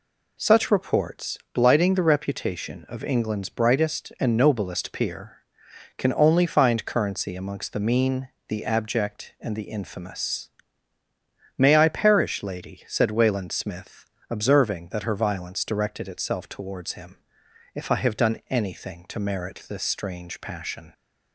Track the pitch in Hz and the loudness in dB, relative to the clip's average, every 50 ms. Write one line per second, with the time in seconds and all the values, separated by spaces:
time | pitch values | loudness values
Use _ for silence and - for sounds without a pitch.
0 | _ _ _ _ _ _ _ _ - - 220 226 - - 214 185 - - - 104 | _ _ _ _ _ _ _ _ 4 6 6 6 6 2 0 0 2 0 0 0
1 | 85 85 - - - - - - _ _ _ 127 120 123 139 151 175 185 190 190 | 0 -2 -10 -10 -10 -10 -10 -10 _ _ _ 4 6 6 6 6 4 2 2 2
2 | 175 160 147 - - - 131 - - 107 90 - - - - 92 87 - 123 110 | 4 2 2 2 0 -4 -6 -2 -2 -4 -4 -4 -8 -10 -10 -12 -10 -10 -10 -8
3 | - - 131 120 113 110 107 101 95 - _ - 117 117 127 139 160 151 - - | -4 0 0 0 0 0 -2 -2 -4 -6 _ 2 4 4 4 4 2 -2 -2 -8
4 | _ - - _ 156 120 113 113 127 151 131 113 98 90 90 - - - - - | _ -12 -4 _ 0 2 4 6 4 4 4 2 -2 -4 -4 -6 -6 -6 -4 -2
5 | 120 92 87 87 98 107 - _ _ _ _ _ _ - - - - - _ - | -2 -2 -2 -8 -12 -14 -18 _ _ _ _ _ _ -20 -20 -20 -20 -20 _ 0
6 | - 131 117 - 151 156 165 175 180 165 - 156 135 123 117 113 - - - 123 | 0 2 4 6 6 6 6 4 2 4 4 4 6 6 4 2 -2 -2 -2 0
7 | 107 101 98 - - - 90 92 95 98 101 98 - - - 107 101 113 120 127 | 0 0 -2 -4 -4 -4 -4 -6 -6 -6 -4 -6 -6 -4 -4 -2 0 2 2 2
8 | 131 131 131 131 131 - _ _ _ - 107 104 - - 113 110 107 107 - 117 | 2 0 0 -2 -6 -10 _ _ _ -6 -6 -4 -2 0 0 0 0 0 -2 -2
9 | 104 104 _ - - - _ _ - 117 107 107 101 - 110 104 95 - - - | -2 -2 _ -12 -18 -18 _ _ -6 -6 -4 -4 -6 -6 -6 -6 -6 -6 -10 -10
10 | 87 90 - - - - - - - _ _ _ _ _ _ _ _ _ _ _ | -10 -10 -8 -8 -6 -6 -6 -8 -10 _ _ _ _ _ _ _ _ _ _ _
11 | _ _ _ _ _ _ _ _ _ _ _ - 135 139 151 156 156 160 - - | _ _ _ _ _ _ _ _ _ _ _ 4 4 6 6 6 6 4 2 2
12 | - 214 208 190 113 - - - - 98 92 90 90 80 90 - - - - - | 2 4 4 4 2 -2 -4 -6 -6 -6 -8 -8 -10 -14 -16 -18 -14 -10 0 0
13 | 127 107 107 113 117 110 98 98 95 82 - - - 107 90 92 95 - - - | 0 2 4 4 4 4 4 0 -4 -4 -6 -4 -4 -6 -8 -8 -12 -16 -20 -20
14 | _ _ _ _ _ _ 120 107 101 117 143 147 123 104 95 85 85 87 - 107 | _ _ _ _ _ _ -4 0 4 4 6 6 6 2 -2 -6 -6 -6 -6 -4
15 | - 117 107 98 110 104 101 92 90 90 92 - - - 110 104 104 104 _ - | -2 -2 -2 0 0 0 0 -2 -6 -8 -8 -8 -4 -4 -2 -2 -2 -4 _ -8
16 | 98 95 90 - - - 110 92 - _ - - 98 95 98 92 87 - - - | -10 -10 -6 -8 -4 -4 -4 -6 -6 _ -12 -10 -8 -8 -8 -8 -8 -8 -8 -10
17 | 87 87 90 _ _ _ _ _ _ _ _ _ _ _ _ 151 - - 127 98 | -12 -18 -20 _ _ _ _ _ _ _ _ _ _ _ _ -10 -2 -2 -2 0
18 | 107 123 104 - 123 110 113 - _ _ 139 123 107 95 90 - - 95 87 87 | 0 -2 0 2 0 0 0 -4 _ _ -2 -2 -2 -2 -6 -8 -12 -12 -12 -12
19 | 87 - - 113 101 101 98 92 87 90 - - - - 104 92 - - - - | -16 -10 -6 -4 -2 -2 -2 -4 -6 -8 -10 -14 -12 -10 -8 -6 -4 -4 -4 -4
20 | - 95 90 90 87 87 - - - - 92 82 80 - - - 80 82 _ _ | -6 -8 -6 -8 -10 -12 -14 -12 -10 -10 -10 -10 -10 -10 -10 -10 -14 -20 _ _
21 | _ _ _ _ _ _ | _ _ _ _ _ _